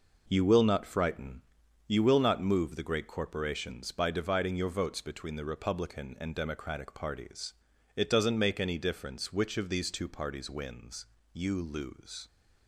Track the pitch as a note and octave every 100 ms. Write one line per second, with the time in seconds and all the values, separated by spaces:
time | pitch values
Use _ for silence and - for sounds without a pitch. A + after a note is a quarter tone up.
0 | _ _ - F#2+ F#2 A#2 A2+ G2 - F#2+
1 | E2+ - C2+ C2 _ _ _ _ - G#2+
2 | A2+ C#3 B2 F#2 F#2+ G2 D#2 D2+ D2+ D#2
3 | - - D#2 D#2 D2+ D2 - A#1+ - -
4 | F2 E2+ E2 F#2+ F#2 F2+ F#2 F#2 E2 -
5 | D#2 D2 D#2+ D2+ D2+ D#2 - F2+ E2 -
6 | C#2 - D#2+ D#2+ D#2 D2+ - D2 C#2 -
7 | D#2 C2 A#1 - - _ _ _ _ -
8 | G2+ A2+ A2 A2+ G2+ F#2+ F#2 E2+ F2+ E2
9 | C#2+ C2 - F#2 A2 - F#2+ F2+ F2 -
10 | F2 - D2 C#2 C2 C#2+ C#2 A#1+ A#1+ -
11 | - _ _ E2+ F#2 F#2+ E2 D2+ C2 -
12 | - - - _ _ _